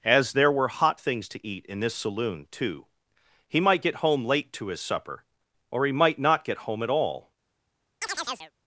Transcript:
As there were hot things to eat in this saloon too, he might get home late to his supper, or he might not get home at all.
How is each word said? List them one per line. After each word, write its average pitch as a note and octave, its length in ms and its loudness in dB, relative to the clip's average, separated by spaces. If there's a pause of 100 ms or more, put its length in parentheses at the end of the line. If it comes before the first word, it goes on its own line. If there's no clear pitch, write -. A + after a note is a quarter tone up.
As A#2+ 300 4
there C#3 180 6
were C3+ 160 2
hot - 320 2
things A#2+ 320 -4
to - 180 -12
eat F#2+ 180 -10
in G2+ 160 -6
this A2+ 140 -2
saloon G2+ 560 -4
too, F2 340 -6 (640)
he D3+ 120 0
might F#3 240 4
get E3+ 140 0
home D3 300 2
late C#3 280 0
to G#2+ 140 -8
his F2+ 140 -6
supper, E2 420 -6 (480)
or B2+ 140 0
he C#3 60 0
might D#3 280 2
not D3+ 260 2
get G#2+ 140 -4
home A2 240 -4
at A2+ 60 -4
all. A#2 420 -2 (1400)